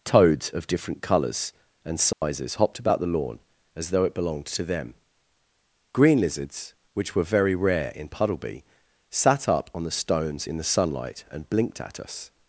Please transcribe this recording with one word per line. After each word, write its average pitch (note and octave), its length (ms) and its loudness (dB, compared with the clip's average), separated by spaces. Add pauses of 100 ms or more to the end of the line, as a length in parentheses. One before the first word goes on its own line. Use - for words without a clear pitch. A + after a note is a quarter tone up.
Toads E2+ 460 6
of - 180 -8
different - 340 -4
colors C#2+ 520 -2 (320)
and E2+ 140 -4
sizes C#2 560 -2
hopped - 240 2
about - 200 0
the F2 80 -2
lawn C#2 320 -2 (360)
as E2 160 -6
though F#2 120 2
it F#2 120 -2
belonged E2 320 -4
to - 160 -6
them. D#2+ 320 -6 (960)
Green C#3+ 260 6
lizards D2 540 -4 (220)
(which - 200 -4
were F#2 220 2
very G2 180 4
rare F2 400 0
in D2+ 140 -10
Puddleby) C#2 540 -4 (480)
sat C#3 360 4
up D#2+ 260 0
on E2+ 100 -6
the E2 80 -4
stones D#2+ 560 -4
in D#2+ 120 -6
the D#2+ 60 -6
sunlight C#2 680 -2
and D#2 200 -10
blinked A2 320 0
at - 180 -12
us. - 320 -16 (160)